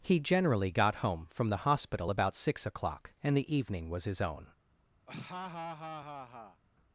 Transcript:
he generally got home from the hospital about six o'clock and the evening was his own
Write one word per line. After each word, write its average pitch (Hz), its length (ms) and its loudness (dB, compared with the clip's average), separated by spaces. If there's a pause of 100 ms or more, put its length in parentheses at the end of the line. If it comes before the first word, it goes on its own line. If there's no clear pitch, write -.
he 180 160 4
generally 143 520 4
got 104 240 4
home 82 340 -2
from 113 200 0
the 101 120 0
hospital 101 500 0
about 98 280 0
six - 280 -2
o'clock - 560 -6
and 143 160 2
the 139 160 0
evening 98 360 -2
was 87 160 -4
his 101 160 -4
own 78 260 -4 (2500)